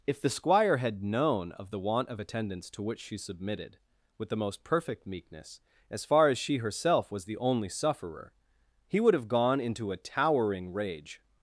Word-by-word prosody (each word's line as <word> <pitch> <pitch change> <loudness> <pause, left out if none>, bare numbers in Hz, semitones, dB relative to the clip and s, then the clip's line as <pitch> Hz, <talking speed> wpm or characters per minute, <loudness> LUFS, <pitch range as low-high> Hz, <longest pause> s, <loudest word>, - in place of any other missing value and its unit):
If 140 - -1
the 140 - +1
Squire 195 +6 +5
had 115 -6 -3
known 105 - +1
of 100 -1 -14
the 105 -1 -6
want 110 +6 -1
of 120 -4 -8
attendance 105 -4 -6
to - - -10
which 110 +2 -5
she 105 - -9
submitted 100 +1 -8 0.4
with 110 - -8
the 110 - -2
most 100 -2 -4
perfect 165 -5 -1
meekness, 85 -5 -13 0.3
as - - -6
far 150 0 +7
as 130 - +1
she 145 +4 0
herself 115 +8 +1
was 100 -3 -7
the 110 +1 -7
only 120 -5 0
sufferer, 90 - -3 0.5
he 190 - +1
would 225 0 +7
have 130 -10 0
gone 125 +3 +3
into 115 -4 -4
a 95 - -5
towering 100 - +1
rage. 90 -7 -6
110 Hz, 190 wpm, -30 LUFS, 100-135 Hz, 0.5 s, far